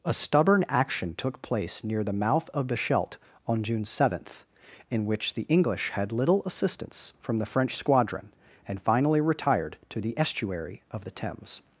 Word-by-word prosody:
A - - +1
stubborn 180 +6 +5
action 125 -10 0
took 130 +9 -5
place - - -2
near 110 0 -2
the 100 -1 -3
mouth 110 +11 +1
of 135 -3 -1
the 120 - -1
Scheldt - - 0 0.3
on 115 -1 0
June 110 0 -2
seventh, - - 0 0.4
in 110 -2 -1
which 110 0 -1
the 110 - -4
English 170 +3 +2
had 100 +1 -3
little 135 +13 +3
assistance 185 0 -1
from 115 - -2
the 110 - -1
French 130 +4 0
squadron 130 -7 +1 0.3
and 95 -1 -6
finally 145 +9 +3
retired 150 -4 +1
to 110 - -6
the 115 +5 -5
estuary 105 - -2
of - - -9
the - - -11
Thames. - - -7
120 Hz, 175 wpm, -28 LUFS, 110-150 Hz, 0.4 s, stubborn